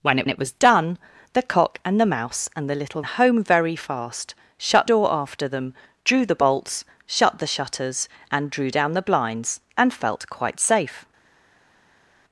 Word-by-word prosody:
When 130 - +3
it 130 +1 0
it 135 - -2
was 135 -1 -4
done, 175 - +5 0.3
the 255 +1 +2
Cock 175 -9 +1
and 200 +5 +1
the - - +6
Mouse 120 - -2
and 150 -3 -6
the 145 - -1
little 145 +2 -7
Home 245 +4 +3
very 170 -3 +3
fast, 120 -6 -8 0.2
shut - - +3
door 220 -4 +3
after 145 -1 -3
them, 130 -1 -6 0.3
drew 255 +1 +4
the 170 - 0
bolts, 135 -2 0 0.2
shut - - +2
the - - -5
shutters, 130 -1 -3 0.2
and 145 0 -2
drew 135 -2 -3
down 145 +2 0
the 190 +2 -1
blinds 115 - -1 0.2
and 245 +1 +4
felt - - -5
quite - - -5
safe. - - +1
150 Hz, 170 wpm, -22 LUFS, 135-195 Hz, 0.3 s, the